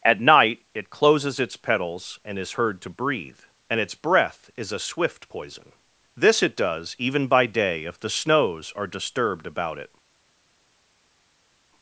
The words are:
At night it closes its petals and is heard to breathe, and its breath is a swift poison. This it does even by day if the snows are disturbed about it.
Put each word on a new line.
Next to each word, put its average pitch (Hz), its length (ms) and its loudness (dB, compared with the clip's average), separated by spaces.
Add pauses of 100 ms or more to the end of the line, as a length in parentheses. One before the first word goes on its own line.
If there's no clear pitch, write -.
At 113 160 4
night 120 540 6
it 107 160 -10
closes 143 500 2
its 123 180 -4
petals 92 680 -4
and 101 140 -8
is 92 140 -8
heard 107 280 -2
to - 80 -12
breathe, 98 500 -8 (300)
and 113 100 0
its 104 140 -4
breath 151 640 0
is 101 140 -8
a 101 80 -6
swift - 500 -6
poison. - 460 -14 (420)
This 190 260 4
it 117 140 -2
does 85 440 -4
even 135 280 -2
by 127 200 4
day 95 360 0
if 85 160 -10
the 110 100 -6
snows 110 680 0
are 101 120 -6
disturbed 95 580 -4
about 80 320 -6
it. 69 140 -14 (1900)